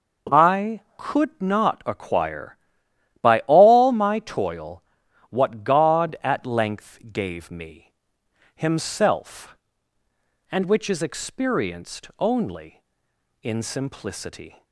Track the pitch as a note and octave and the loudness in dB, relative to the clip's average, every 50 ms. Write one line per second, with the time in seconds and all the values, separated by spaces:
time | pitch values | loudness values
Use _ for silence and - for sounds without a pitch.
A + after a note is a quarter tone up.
0 | _ _ _ _ _ - C#3+ D3 E3 F3 F#3+ G3 G3+ A3 A3+ G3+ _ _ _ - | _ _ _ _ _ 4 6 6 6 6 4 0 -4 -6 -8 -10 _ _ _ -16
1 | - - - C#4+ D#4 - _ _ F#3+ F#3+ G3 G#3+ A3 D#3 - _ - B2 G#2+ _ | -14 -4 0 0 0 -2 _ _ -2 -2 0 2 0 0 -2 _ -8 -10 -10 _
2 | - - - F2+ D#2+ D#2+ D#2 D2+ - - - _ _ _ _ _ _ _ _ _ | -6 -2 -2 -2 -2 -2 -6 -10 -14 -16 -20 _ _ _ _ _ _ _ _ _
3 | _ _ _ _ - A#2 A2+ A2 - - D3 F3 G3+ A3 A#3+ A#3+ B3 C4+ B3 G#3+ | _ _ _ _ 2 4 4 4 4 6 8 10 10 10 8 6 6 4 2 0
4 | G#3 G3+ G#3+ A3 - - - - G2+ F2 E2+ E2 D#2 D#2 F2+ - _ _ _ _ | 0 -2 -2 -4 -6 -8 -6 -4 -4 -4 -4 -8 -12 -14 -16 -18 _ _ _ _
5 | _ _ _ _ _ _ - A#2 C3+ A#2 A2+ G#2+ G2+ C#3 C#3 D3 D#3+ D#3 D#3+ E3 | _ _ _ _ _ _ -2 -2 -2 -2 -2 -8 -2 2 2 4 4 4 2 0
6 | E3+ E3 D3+ - - B2+ C#3 - - B2+ A#2+ A#2 A2 G#2+ G#2+ - - - - - | -2 -4 -6 -6 -4 -4 -4 -4 -4 -4 -2 0 0 0 -4 -8 -10 -20 -20 -20
7 | - A#2 G2+ A2 G2 F#2 F2 E2+ E2 - F2 E2+ E2 D#2+ D#2 D#2 _ _ _ _ | -20 -8 -6 -6 -6 -6 -8 -10 -12 -14 -14 -14 -14 -16 -18 -20 _ _ _ _
8 | _ _ _ _ _ _ _ _ _ _ _ _ - D#3+ E3 D#3+ - - - - | _ _ _ _ _ _ _ _ _ _ _ _ -2 -2 -2 -2 -4 -8 -2 0
9 | G#3+ F#3 G2+ D2+ - - - - - - - _ _ _ _ _ _ _ _ _ | 2 2 2 0 -6 -16 -20 -20 -20 -20 -20 _ _ _ _ _ _ _ _ _
10 | _ _ _ _ _ _ _ _ _ _ - F#3+ F#3+ E3+ G#3+ G#3 - - G3 D3 | _ _ _ _ _ _ _ _ _ _ -6 -6 0 0 -2 -2 0 -6 -4 -4
11 | E3+ C#3 - - - - _ - C4 C4 A#3+ E3 A2 F2+ E2+ F2 E2+ - - - | -6 -8 -8 -12 -14 -14 _ -6 -4 -2 -2 -2 -2 -4 -6 -10 -14 -16 -18 -18
12 | - - _ _ F3 G#3+ B3 B3 G3 G#2+ F2 E2 D#2 D#2+ _ _ _ _ _ _ | -18 -20 _ _ -2 0 0 -2 -2 -4 -8 -12 -14 -18 _ _ _ _ _ _
13 | _ _ _ _ _ _ _ _ _ A#2+ A2 A2+ A2 - - C#3 C3+ C3+ - - | _ _ _ _ _ _ _ _ _ -6 -4 -4 -6 -6 -8 -8 -8 -8 -10 -10
14 | - G2+ F2+ - - E2+ - - E2 E2 - _ _ _ | -12 -12 -12 -10 -14 -14 -16 -16 -20 -20 -20 _ _ _